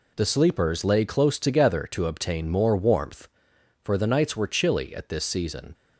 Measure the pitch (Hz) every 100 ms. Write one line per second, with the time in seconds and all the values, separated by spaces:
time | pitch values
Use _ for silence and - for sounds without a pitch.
0 | _ - 104 135 165 175 82 85 95 107
1 | 107 - 147 - 143 143 135 82 - -
2 | 82 82 - 82 82 90 110 101 107 92
3 | 71 - - _ _ _ _ _ - 98
4 | 107 131 156 110 101 - 175 87 64 78
5 | - 78 - 95 82 76 - 80 _